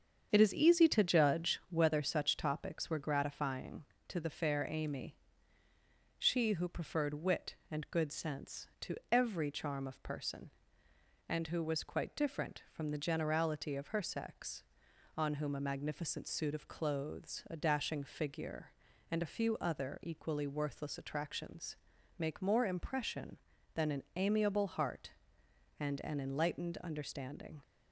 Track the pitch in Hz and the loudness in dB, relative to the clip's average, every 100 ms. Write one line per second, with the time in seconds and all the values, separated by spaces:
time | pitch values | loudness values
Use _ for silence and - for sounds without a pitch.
0 | _ _ _ 208 214 - 311 339 330 - | _ _ _ 8 8 8 6 8 8 6
1 | 185 165 147 160 165 - - 165 160 151 | 6 6 6 4 0 -4 -2 4 4 4
2 | 147 156 - - 151 139 160 156 - 156 | 2 0 0 0 0 0 -4 -6 -4 -2
3 | 151 143 143 - 143 131 139 - 143 _ | 2 2 0 -2 -2 -2 -6 -10 -14 _
4 | - 180 156 - 156 147 143 156 156 139 | -6 -4 -4 0 0 2 0 -2 -2 -2
5 | 156 - _ _ _ _ _ _ _ _ | -6 -12 _ _ _ _ _ _ _ _
6 | _ _ - 254 226 180 175 - 156 160 | _ _ 0 2 2 2 0 -2 -2 0
7 | 147 147 175 170 - - _ 156 - 170 | 0 0 0 0 -2 -16 _ -6 0 0
8 | 151 - 160 139 - - - _ - - | 0 -2 -4 -6 -8 -12 -14 _ -6 -6
9 | _ 240 247 185 147 - 151 139 135 - | _ 2 2 0 -2 -2 -4 -4 -6 -8
10 | - 156 - - - _ _ _ _ _ | -8 -6 -6 -8 -14 _ _ _ _ _
11 | _ _ - 165 160 170 160 160 - 156 | _ _ -4 -4 -2 -2 0 -2 -2 -4
12 | 151 - 196 - 135 - - - 151 147 | -4 -2 -2 -2 -6 -8 -16 -6 -4 -2
13 | 170 160 156 160 165 151 - 139 143 214 | 0 0 2 2 2 0 -2 -4 -2 -4
14 | - 143 - - - - _ _ - - | -2 -6 -8 -10 -10 -10 _ _ -20 -20
15 | - - 151 147 147 139 139 139 147 147 | -10 -2 0 0 0 0 -2 0 -2 -2
16 | 160 - - - 151 147 - - 151 139 | -2 -2 -2 0 0 -2 -8 -2 0 0
17 | 147 160 170 - - 160 156 147 - 147 | -2 -6 -8 -10 -8 0 2 2 2 -4
18 | 139 - 151 - - - - _ - - | -4 -4 -4 -2 -6 -6 -12 _ -20 -20
19 | _ 165 165 - 226 220 180 156 135 - | _ -2 -2 0 0 2 0 0 -4 -4
20 | - 160 - 147 143 143 151 - 147 - | -6 -4 -2 0 0 0 -2 -2 -6 -6
21 | - 147 151 - - 165 - - - - | -6 -4 -4 -6 -8 -8 -10 -10 -20 -20
22 | _ - 160 - 185 226 220 185 - 262 | _ -4 -2 0 2 4 4 0 -2 -2
23 | 226 - 131 139 _ _ _ - 156 143 | -2 -6 -8 -12 _ _ _ -2 0 0
24 | - - 196 214 208 202 202 - 135 - | -4 -2 2 4 4 2 0 0 0 -2
25 | - - _ - _ _ _ _ 143 139 | -14 -20 _ -20 _ _ _ _ -2 -2
26 | - 147 135 135 170 - 175 170 170 151 | -2 -2 -2 2 2 2 -4 -4 -6 -6
27 | 143 - 131 143 - 151 - _ _ | -6 -6 -6 -8 -10 -12 -16 _ _